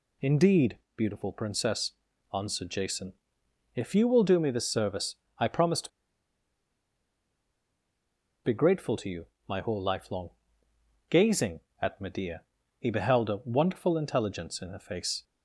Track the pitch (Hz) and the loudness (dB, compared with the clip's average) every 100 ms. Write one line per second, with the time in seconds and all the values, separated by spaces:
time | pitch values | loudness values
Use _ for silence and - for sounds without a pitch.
0 | _ _ 135 143 190 190 120 - _ - | _ _ 0 6 6 6 4 0 _ -4
1 | 107 101 101 - 110 95 117 104 - _ | -4 -2 -8 -6 -6 -2 -2 -2 -6 _
2 | _ _ _ 98 104 - 90 - 95 - | _ _ _ -6 -4 -6 -6 -4 -4 -6
3 | 95 - _ _ _ _ _ - 113 196 | -10 -14 _ _ _ _ _ -8 -2 0
4 | 240 247 185 180 151 120 - - 104 95 | 4 4 6 4 4 -2 -2 -2 -2 -2
5 | - - _ - 117 - 170 165 - _ | -8 -10 _ -4 -2 2 0 0 -6 _
6 | _ _ _ _ _ _ _ _ _ _ | _ _ _ _ _ _ _ _ _ _
7 | _ _ _ _ _ _ _ _ _ _ | _ _ _ _ _ _ _ _ _ _
8 | _ _ _ _ - 110 156 190 - 110 | _ _ _ _ -2 4 4 4 -2 -4
9 | 101 87 82 _ - 98 117 107 95 92 | -4 -8 -10 _ -8 -6 -2 -2 -2 -4
10 | - 95 87 _ _ _ _ _ _ _ | -4 -8 -10 _ _ _ _ _ _ _
11 | _ 160 220 202 110 82 _ _ 98 - | _ 4 4 2 -2 -4 _ _ -6 -4
12 | 95 90 90 80 _ _ _ _ 123 104 | -8 -6 -6 -8 _ _ _ _ -4 -2
13 | 101 127 107 101 123 120 180 - 185 160 | 2 2 2 -4 -2 0 0 0 -2 -2
14 | 151 131 107 95 82 - 92 101 - 90 | 0 -2 -2 -4 -10 -10 -12 -14 -10 -8
15 | - - _ _ | -6 -8 _ _